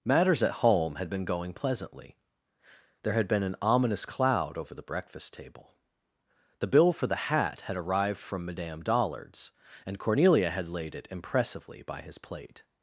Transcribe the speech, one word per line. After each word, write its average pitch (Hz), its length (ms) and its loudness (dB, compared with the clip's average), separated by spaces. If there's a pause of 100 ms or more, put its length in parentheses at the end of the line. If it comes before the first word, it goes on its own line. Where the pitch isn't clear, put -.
Matters 156 380 4
at - 200 2
home 85 340 4
had 87 140 -6
been 95 160 -2
going 87 280 -2
pleasantly. - 640 -6 (840)
There 107 120 0
had 110 120 2
been 101 160 2
an 95 180 -2
ominous 113 440 2
cloud 95 520 0
over 80 160 -8
the - 100 -12
breakfast - 500 -8
table. - 420 -18 (880)
The 101 60 -2
bill 160 260 6
for 135 140 -2
the 92 80 0
hat - 480 -2
had 92 140 -6
arrived 95 420 0
from 90 260 -6
Madame 82 380 -8
Dollard's, 104 680 -2 (340)
and 98 140 -6
Cornelia 117 520 4
had 87 180 -6
laid 82 260 -6
it 73 160 -10
impressively - 720 -4
by - 180 -10
his - 180 -14
plate. - 440 -14 (200)